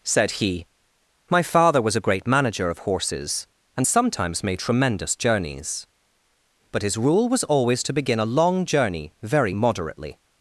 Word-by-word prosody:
Said - - +2
he, 90 -3 -3 0.6
"My 180 0 +4
father 165 -3 +5
was 110 0 0
a 115 - -3
great 95 0 +1
manager 120 -9 +1
of 85 - -6
horses, 70 +2 -3 0.3
and 130 0 +2
sometimes 145 - +1
made 95 -2 -3
tremendous 125 -4 0
journeys. 70 -1 -2 0.9
But - - -3
his 100 +1 -1
rule 165 - +3
was 260 0 +1
always 125 -5 +1
to - - -4
begin 130 -6 0
a 110 +1 -2
long 180 +6 +2
journey 95 - -1
very 110 -3 +1
moderately. 100 -6 -3
120 Hz, 155 wpm, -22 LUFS, 95-150 Hz, 0.9 s, father